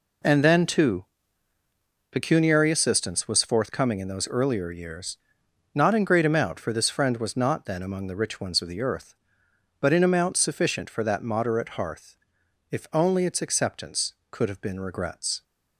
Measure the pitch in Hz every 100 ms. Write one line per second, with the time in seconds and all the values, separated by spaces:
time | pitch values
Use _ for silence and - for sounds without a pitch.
0 | _ _ 151 147 151 170 170 - 147 92
1 | - _ _ _ _ _ _ _ _ _
2 | _ 131 - 165 160 151 156 160 - 107
3 | - 87 - 104 - 117 104 - 127 101
4 | 95 95 - 123 135 110 85 85 85 82
5 | - - _ _ _ _ _ 143 160 220
6 | 190 175 156 156 98 73 - 113 - -
7 | 135 117 110 131 123 156 - 90 92 98
8 | 95 92 110 - 95 82 87 90 127 85
9 | - _ _ _ _ _ _ _ 139 170
10 | 180 180 175 - - - 170 - 85 -
11 | 107 101 120 107 117 113 117 - 87 78
12 | - _ _ _ _ _ _ 123 - 156
13 | 180 185 180 - - - 120 - 73 78
14 | - _ _ - 107 98 107 95 95 90
15 | 87 - - - _ _ _